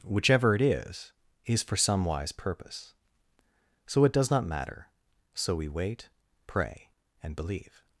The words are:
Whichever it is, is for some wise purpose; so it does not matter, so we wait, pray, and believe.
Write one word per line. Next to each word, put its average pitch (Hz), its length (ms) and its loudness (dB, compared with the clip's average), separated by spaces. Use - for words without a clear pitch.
Whichever 110 520 4
it 104 60 0
is, 110 500 0
is 113 160 0
for - 160 -4
some 98 280 2
wise 73 260 -2
purpose; - 640 -10
so - 180 4
it 139 80 6
does 135 200 2
not 127 140 2
matter, 78 420 -6
so - 180 -2
we 80 140 -4
wait, 87 420 -6
pray, - 420 -4
and 78 140 -8
believe. 87 480 -8